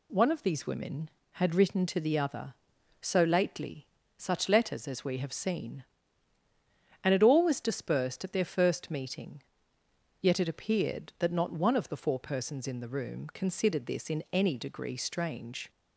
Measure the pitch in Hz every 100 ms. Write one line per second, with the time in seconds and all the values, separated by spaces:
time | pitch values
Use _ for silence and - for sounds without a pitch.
0 | _ 196 247 320 190 151 - 127 - 139
1 | 160 _ _ - 180 170 196 185 185 175
2 | 156 151 143 117 135 - _ _ _ _
3 | - 190 165 175 - - 139 156 _ _
4 | _ _ - 175 - 208 233 120 143 127
5 | 139 131 135 - 185 170 113 135 - _
6 | _ _ _ _ _ _ _ _ _ _
7 | 185 190 220 302 349 277 - - - 147
8 | 127 - 185 190 180 - 180 170 - 147
9 | 131 - 123 143 _ _ _ _ _ _
10 | _ _ 185 175 165 - - 214 151 -
11 | 156 _ 175 175 170 165 190 214 - 147
12 | - 131 - 135 - 139 123 123 117 135
13 | 117 120 143 - 190 - 214 160 120 123
14 | - 156 - - 196 123 135 - 127 127
15 | - - 170 127 117 123 - _ _